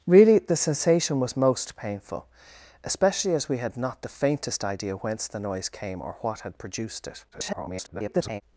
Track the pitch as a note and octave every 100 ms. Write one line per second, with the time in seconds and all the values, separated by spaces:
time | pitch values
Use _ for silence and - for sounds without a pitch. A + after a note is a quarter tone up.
0 | - F#3 A3 A3 - E3 - C#3+ - E3+
1 | - C#3 B2+ - C3 B2 - - A2 G2+
2 | - C#2+ - _ - - - _ - -
3 | F#3+ F#3 G3 D#3+ - B2+ A#2+ A#2+ B2+ -
4 | - - C#3 D3 - - G2+ G2 G2+ F#2+
5 | A2 G#2+ - G#2+ G2+ F#2 - - G#2 F2+
6 | - - A2+ G#2+ G2+ - G#2 G#2+ A2+ -
7 | - - _ - - - - - - -
8 | G#2+ F3+ - G#2 _